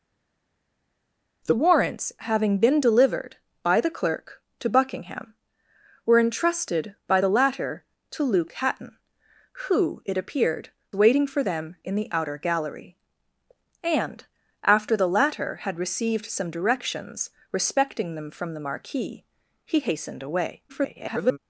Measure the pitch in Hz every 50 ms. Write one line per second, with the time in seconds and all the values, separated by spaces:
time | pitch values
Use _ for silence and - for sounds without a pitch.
0 | _ _ _ _ _ _ _ _ _ _ _ _ _ _ _ _ _ _ _ _
1 | _ _ _ _ _ _ _ _ _ - 240 220 285 359 349 262 180 151 113 -
2 | - - - _ - 233 220 214 214 208 202 190 208 254 294 311 269 240 214 226
3 | 269 240 180 - - - - _ _ _ _ _ _ 175 180 208 247 330 330 -
4 | - 165 160 - _ - - _ _ _ _ _ - 233 202 262 262 262 - -
5 | 175 180 - - - - _ _ _ _ _ _ _ _ _ _ _ _ _ _
6 | _ - 233 233 233 233 226 - - 339 339 - - - 180 165 151 202 - _
7 | _ - 196 190 196 190 196 233 269 277 269 - 151 127 151 180 _ _ _ _
8 | _ _ - - 294 262 214 175 160 - - - 262 262 - _ - - _ _
9 | _ _ _ _ _ _ _ _ _ _ _ - - - 381 254 175 147 - -
10 | _ - 190 185 185 - - 285 226 160 156 - - - _ _ _ _ - 190
11 | 208 226 254 285 285 277 - 294 262 202 170 160 160 160 180 _ _ 190 196 208
12 | 214 214 - 165 160 147 147 147 - 170 170 165 156 147 - - - 180 _ _
13 | _ _ _ _ _ _ _ _ _ _ _ _ _ _ _ _ - 339 330 240
14 | 165 - - - - _ _ _ _ _ _ _ - - 208 214 220 - 226 196
15 | 190 175 180 208 262 302 - - 143 139 - 180 - 202 175 170 185 180 - -
16 | 233 226 226 208 214 - - - 185 170 160 170 180 214 254 262 - - - 151
17 | - - - - - - _ _ _ _ - 185 - - - 269 277 277 - -
18 | 185 170 165 156 151 151 - - 185 165 160 151 147 139 139 - - - - 269
19 | 208 - - - _ _ _ _ _ _ _ _ _ - - 311 - 233 160 147
20 | - - 135 131 135 139 160 180 165 - - _ _ _ 277 - - - - -
21 | - 214 220 226 180 240 285 - _